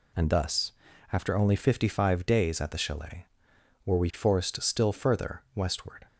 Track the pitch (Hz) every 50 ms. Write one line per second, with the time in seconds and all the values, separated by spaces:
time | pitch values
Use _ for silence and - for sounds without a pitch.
0 | _ _ _ 90 82 78 90 85 67 - - - - - _ _ _ - - -
1 | - - - 92 - - 90 101 104 101 101 - - 135 120 - - 104 - -
2 | 101 98 92 87 90 - 117 113 92 80 80 - 73 73 - 85 - - 73 73
3 | 73 - - 87 - _ _ _ _ _ _ _ _ _ _ _ _ 101 92 87
4 | 90 87 - - - 107 98 92 87 - - - - - - - 113 104 101 -
5 | - 135 117 - - - - - _ _ _ 107 95 92 - - - - - -
6 | - _ _